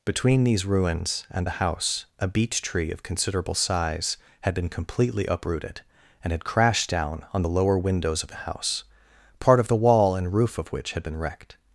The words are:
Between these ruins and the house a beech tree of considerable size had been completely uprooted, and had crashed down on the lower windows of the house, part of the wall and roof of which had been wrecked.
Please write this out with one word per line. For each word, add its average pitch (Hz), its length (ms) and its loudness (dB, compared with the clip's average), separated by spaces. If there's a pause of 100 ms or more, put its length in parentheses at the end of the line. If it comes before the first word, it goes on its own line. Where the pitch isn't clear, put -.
Between 127 400 2
these 110 220 2
ruins 92 640 0
and 90 160 -2
the 87 160 -4
house - 480 -2 (140)
a 95 80 -2
beech 110 340 0
tree 82 300 -2
of - 100 -10
considerable 92 520 -4
size 82 600 -2 (260)
had 90 120 0
been 87 140 -2
completely 110 580 -2
uprooted, - 540 -4 (420)
and 85 80 -2
had 80 140 -2
crashed 113 440 2
down 80 440 -4
on 95 100 0
the 85 80 0
lower 95 300 2
windows 87 440 0
of - 60 -10
the - 80 -16
house, - 480 -6 (560)
part 127 200 8
of 113 80 -2
the 117 80 4
wall 110 380 6
and 92 200 -2
roof 113 240 2
of 82 100 -6
which - 240 -6
had 82 100 -4
been 78 140 -6
wrecked. - 400 -8 (180)